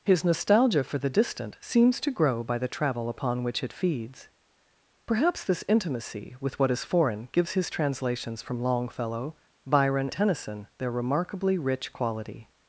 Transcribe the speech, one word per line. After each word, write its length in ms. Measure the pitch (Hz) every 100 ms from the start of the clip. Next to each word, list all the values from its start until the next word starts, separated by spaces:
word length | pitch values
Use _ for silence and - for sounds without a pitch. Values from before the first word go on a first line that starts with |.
His 200 | - 175
nostalgia 600 | 175 165 - 208 254 165
for 140 | 127 139
the 120 | 135
distant 480 | 160 - - 107 -
seems 380 | - 240 240 247
to 100 | -
grow 320 | 233 147 117
by 140 | 117 120
the 100 | 123
travel 400 | - 147 120 117
upon 360 | - 131 123
which 200 | 123 120
it 80 | 120
feeds. 580 | - 185 135 113 135 - _ _ _ _ _ _ _
Perhaps 380 | - 220 330 349
this 200 | - 180 -
intimacy 680 | 220 170 123 - 104 - 123
with 180 | 135 -
what 140 | 131
is 120 | 123
foreign 460 | - 175 139 104 120
gives 200 | - 170
his 180 | 190 175
translations 720 | - 147 131 127 120 - 113
from 200 | - 123
Longfellow, 760 | 123 123 123 - 113 117 139 - _ _
Byron 440 | - 139 139 135 135
Tennyson 580 | - 208 165 - 104 101 _
their 120 | 127
remarkably 680 | 120 123 147 180 185 190 190
rich 340 | 135 131 -
quality. 560 | - 120 110 110 110 110 _